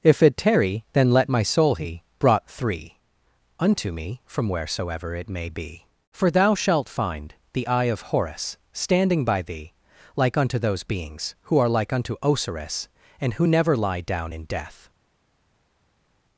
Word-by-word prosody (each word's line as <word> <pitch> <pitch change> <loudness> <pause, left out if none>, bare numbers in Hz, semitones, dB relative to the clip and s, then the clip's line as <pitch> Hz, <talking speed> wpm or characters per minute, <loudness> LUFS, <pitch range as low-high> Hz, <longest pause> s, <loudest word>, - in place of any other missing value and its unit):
If 155 0 +7
[it] 150 -5 +8
tarry, 115 - +2
then 135 -3 +5
let 130 +1 +5
my 120 -4 +2
soul 150 - +4
he, 85 0 -9
brought - - +4
"(three) - - -6 0.6
unto 180 - +2
me 90 +10 -8
from 125 -8 -3
wheresoever 85 0 -4
it 85 0 -9
may 85 -3 -6
be, 80 - -11 0.2
for 185 -2 +2
thou 195 +4 +5
shalt 170 -8 +1
find 75 -6 -5 0.2
"the 125 -2 -3
Eye 125 0 +2
of 115 -6 -1
Horus - - -3 0.2
standing 180 -4 +2
by 110 -6 +1
thee 80 -1 -12 0.4
like 130 -2 +1
unto 135 -3 +2
those 105 -7 -1
beings 80 -6 -6
who 155 - +2
"are 120 -3 +4
like 115 +1 0
unto 125 -3 -2
Osiris, 85 - -1 0.3
and 125 -4 -2
who 170 - +2
never 165 -2 +4
lie 95 -6 -1
down 85 -2 -5
in 80 0 -11
death. - - -9
115 Hz, 160 wpm, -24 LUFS, 85-145 Hz, 0.6 s, it